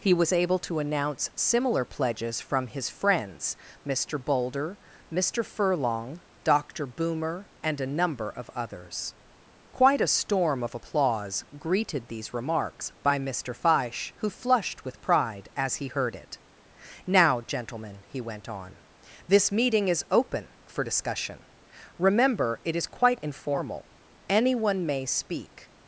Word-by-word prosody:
He 185 Hz, -3 st, +5 dB
was 170 Hz, +1 st, +3 dB
able 175 Hz, +1 st, +3 dB
to 170 Hz, -3 st, -3 dB
announce 145 Hz, -1 st, -1 dB
similar 235 Hz, -, +3 dB
pledges 115 Hz, -4 st, -2 dB
from 135 Hz, -2 st, -1 dB
his 125 Hz, +2 st, -4 dB
friends, 165 Hz, -, 0 dB, 0.3 s
Mister 140 Hz, +2 st, -1 dB
Boulder, 140 Hz, +6 st, -2 dB, 0.3 s
Mister 185 Hz, +7 st, +1 dB
Furlong, 150 Hz, -, -1 dB, 0.2 s
Doctor 145 Hz, 0 st, +2 dB
Boomer, 165 Hz, +6 st, -4 dB
and 155 Hz, -2 st, -1 dB
a 135 Hz, -, -1 dB
number 145 Hz, -5 st, -1 dB
of 125 Hz, +3 st, -9 dB
others. 100 Hz, -8 st, -6 dB, 0.6 s
Quite 265 Hz, +2 st, +6 dB
a -, -, +5 dB
storm 165 Hz, -, +2 dB
of 120 Hz, +1 st, -4 dB
applause 115 Hz, -6 st, -1 dB
greeted 165 Hz, -, -1 dB
these 110 Hz, 0 st, -8 dB
remarks 145 Hz, +7 st, -2 dB
by 140 Hz, 0 st, +4 dB
Mister 130 Hz, -2 st, -4 dB
Fyshe, 130 Hz, -4 st, +1 dB
who 215 Hz, -2 st, -2 dB
flushed 250 Hz, 0 st, +1 dB
with 130 Hz, -2 st, -10 dB
pride 100 Hz, -3 st, +1 dB
as 135 Hz, -1 st, 0 dB
he 140 Hz, -2 st, -6 dB
heard 130 Hz, -2 st, -1 dB
it. -, -, -13 dB, 0.7 s
"Now, 175 Hz, -8 st, +6 dB
gentlemen," 110 Hz, -4 st, -7 dB
he 130 Hz, +3 st, -7 dB
went 110 Hz, -3 st, -9 dB
on, 95 Hz, -4 st, -10 dB, 0.5 s
"this 200 Hz, +1 st, +6 dB
meeting 220 Hz, -2 st, +3 dB
is 175 Hz, -4 st, +2 dB
open -, -, +1 dB
for -, -, -3 dB
discussion. -, -, -2 dB, 0.5 s
Remember 195 Hz, -, +3 dB
it 165 Hz, 0 st, -1 dB
is 170 Hz, -, 0 dB
quite 245 Hz, -1 st, +3 dB
informal, 145 Hz, -1 st, -4 dB, 0.4 s
anyone 215 Hz, -3 st, +3 dB
may 140 Hz, -3 st, -1 dB
speak. 125 Hz, -, -4 dB
145 Hz, 135 wpm, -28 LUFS, 125-185 Hz, 0.7 s, Quite